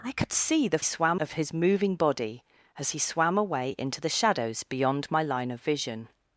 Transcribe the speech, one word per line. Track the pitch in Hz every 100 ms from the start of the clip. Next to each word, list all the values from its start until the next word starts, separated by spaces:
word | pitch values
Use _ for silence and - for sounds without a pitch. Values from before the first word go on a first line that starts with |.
I | 240
could | - -
see | - - 320 233
the | 156
swam | - - 165 175
of | 151
his | - 151
moving | 165 175 196 196 180
body | 156 131 110 123 _ _ _ -
as | 143
he | 156
swam | - - 165 196
away | 208 139 131 -
into | 135 -
the | 156
shadows | - 220 170 113 113
beyond | - 131 135 139 -
my | 160
line | 156 127 123
of | 120
vision. | - 147 - 110 113 _ _